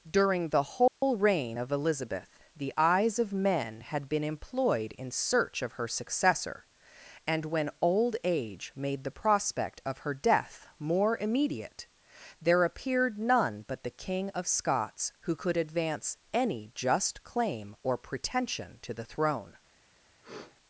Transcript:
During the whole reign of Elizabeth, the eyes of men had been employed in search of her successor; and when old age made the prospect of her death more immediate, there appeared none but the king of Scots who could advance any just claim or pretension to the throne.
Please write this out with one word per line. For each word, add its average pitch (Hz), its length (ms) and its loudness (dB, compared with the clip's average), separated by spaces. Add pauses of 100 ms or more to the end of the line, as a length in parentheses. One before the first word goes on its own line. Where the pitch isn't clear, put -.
During 185 400 4
the 147 140 4
whole 254 520 2
reign 185 440 2
of 127 160 -2
Elizabeth, 143 640 -2 (160)
the 139 220 -6
eyes 190 420 4
of 208 140 0
men 151 480 0
had 143 280 -4
been 151 140 0
employed 151 720 -2
in 127 180 -8
search - 500 0
of 120 120 -4
her 117 160 -4
successor; - 800 0 (600)
and 156 180 0
when 156 240 0 (120)
old 214 420 4
age 135 540 -2
made 139 260 -2
the 139 80 -4
prospect - 760 0
of 135 120 -6
her 143 140 -4
death 135 540 0 (100)
more 185 400 0
immediate, 214 720 -4 (520)
there 175 240 4
appeared 254 540 0
none 208 500 2
but 131 160 -6
the 120 80 -4
king 190 400 -4
of 180 160 -4
Scots - 760 -2
who 170 140 -2
could 175 220 0
advance 160 600 -2 (120)
any 139 440 -2
just - 480 0
claim 113 600 -4
or 127 140 0
pretension 123 840 -6
to 120 100 -8
the 113 120 -8
throne. 143 520 -2 (1120)